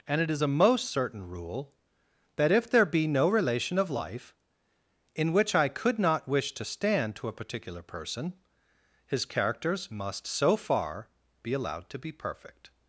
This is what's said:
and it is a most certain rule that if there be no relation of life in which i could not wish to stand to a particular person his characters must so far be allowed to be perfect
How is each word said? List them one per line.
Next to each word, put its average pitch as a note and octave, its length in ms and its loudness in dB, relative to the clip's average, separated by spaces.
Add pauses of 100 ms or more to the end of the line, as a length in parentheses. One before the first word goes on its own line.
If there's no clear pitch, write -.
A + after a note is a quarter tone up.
and D3 140 2
it D#3+ 100 2
is D3+ 120 2
a D3 60 4
most G3 420 4
certain A2 380 -2
rule F2+ 480 -8 (600)
that D3+ 160 4
if A3+ 180 2
there A3+ 160 6
be D#3 200 0
no D3 220 4
relation F3+ 500 0
of F#3+ 120 0
life G#2+ 440 -6 (800)
in D#3+ 180 0
which G#3 220 2
i D3+ 140 4
could A3+ 300 -2
not D#3+ 300 0
wish C3+ 260 0
to - 100 -8
stand D#3+ 520 -2
to - 120 -6
a G#2+ 40 -4
particular F2 500 -10
person A2+ 520 -8 (720)
his C3 200 -4
characters C#3 640 -2
must G2 360 -8
so E3 300 2
far G2 540 -4 (320)
be A#2 100 -4
allowed F#2+ 380 -4
to C3+ 80 -10
be D#3 140 -10
perfect - 580 -12 (180)